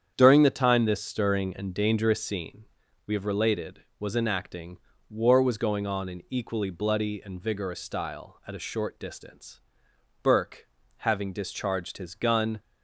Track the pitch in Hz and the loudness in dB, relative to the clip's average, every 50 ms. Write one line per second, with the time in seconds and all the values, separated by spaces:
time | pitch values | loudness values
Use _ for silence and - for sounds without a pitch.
0 | _ _ _ - 127 131 139 151 151 139 - - 131 127 123 120 117 107 107 - | _ _ _ 8 8 10 10 10 6 6 4 4 4 4 6 6 4 2 2 0
1 | - - - - 104 101 98 98 98 95 - - 101 98 87 104 104 110 113 107 | -2 -8 -2 0 2 2 2 2 0 -2 -4 -6 -8 -6 -2 0 0 0 2 2
2 | 110 113 107 - - - 104 90 82 - - - - _ _ _ _ _ _ _ | 2 2 0 0 -2 -6 -6 -6 -6 -10 -14 -20 -20 _ _ _ _ _ _ _
3 | _ - 104 101 95 104 101 101 110 113 107 90 80 90 98 - _ _ _ _ | _ -4 -4 -2 -2 -2 -2 0 2 2 0 0 -4 -10 -12 -18 _ _ _ _
4 | 104 104 104 117 117 110 101 92 - - - 87 82 87 95 - _ _ _ _ | -6 -2 -2 0 0 0 -2 -2 -4 -8 -10 -10 -10 -10 -14 -16 _ _ _ _
5 | _ _ 107 107 113 120 127 131 131 131 113 - - 107 104 101 101 101 98 98 | _ _ -6 0 4 4 6 6 4 2 0 0 -2 -2 0 -2 -2 -4 -4 -4
6 | 95 92 90 90 - _ 127 127 113 - 117 110 104 95 87 80 104 107 107 107 | -6 -6 -8 -10 -10 _ -6 -6 -4 -4 -4 -4 -4 -4 -4 -4 -2 0 0 0
7 | 107 104 104 101 - 104 92 87 87 110 107 95 98 92 87 - - - - 92 | -2 -4 -6 -8 -8 -10 -12 -6 -4 -4 -4 -4 -4 -6 -8 -10 -10 -8 -6 -6
8 | 85 78 76 73 76 - - _ _ - 98 87 - - - 113 107 98 _ _ | -6 -6 -8 -10 -14 -16 -20 _ _ -12 -10 -10 -10 -6 -6 -4 -4 -4 _ _
9 | - 90 - - - - - _ - - - _ _ _ _ _ _ _ _ _ | -12 -12 -12 -12 -18 -20 -20 _ -20 -20 -20 _ _ _ _ _ _ _ _ _
10 | _ _ _ _ _ 135 123 101 90 _ - - _ _ _ _ _ _ _ _ | _ _ _ _ _ 4 4 4 2 _ -14 -20 _ _ _ _ _ _ _ _
11 | - 120 107 98 101 98 90 104 95 - - - - 101 95 95 90 - - - | -2 -2 0 0 -2 -4 -4 -6 -6 -6 -8 -4 -2 -2 -2 -2 -4 -8 -12 -10
12 | 95 87 - _ - 117 117 113 110 113 110 104 _ _ _ _ | -12 -12 -8 _ -2 0 0 0 0 -2 -4 -8 _ _ _ _